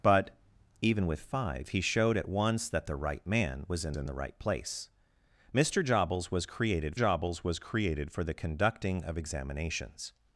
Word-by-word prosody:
But, 100 -1 +7 0.5
even 110 -3 +4
with 80 -3 -1
five, - - -4
he 95 - +1
showed 110 +5 +4
at 95 - -2
once 115 +4 +2
that 80 - -2
the 75 - -3
right 75 0 -4
man 90 - +1
was 85 -2 -2
in 75 -2 -4
in 70 -1 -5
the 70 - -6
right 70 0 -7
place. - - -3 0.6
Mister 150 - +5
Jobbles 90 - +2
was 90 -2 0
created 85 -10 -1
Jobbles 85 -1 +1
was 85 -2 0
created 80 -9 -1
for 90 - -3
the 80 -2 -3
conducting 95 +2 0
of 85 +1 -6
examinations. 75 0 -5
85 Hz, 175 wpm, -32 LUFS, 75-105 Hz, 0.6 s, But